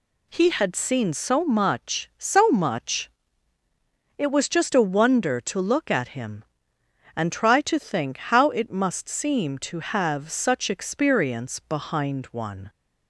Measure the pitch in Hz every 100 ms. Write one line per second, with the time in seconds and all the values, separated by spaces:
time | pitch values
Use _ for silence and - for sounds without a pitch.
0 | _ _ _ - 349 - - - - 254
1 | 202 143 - 262 349 214 196 120 - -
2 | - _ - 381 440 233 156 117 - -
3 | - _ _ _ _ _ _ _ _ _
4 | _ - 285 285 - 349 330 269 202 196
5 | 240 254 165 123 - 190 185 285 - 143
6 | 123 135 113 107 - _ _ _ _ _
7 | _ - 165 - 220 254 - 320 - 185
8 | 139 131 - 233 294 - - 190 190 -
9 | - - 294 277 156 135 - 170 - 208
10 | 170 147 156 - - 254 - 190 - -
11 | 285 254 139 117 127 - _ 151 - 156
12 | 143 139 120 117 110 98 98 _ _ _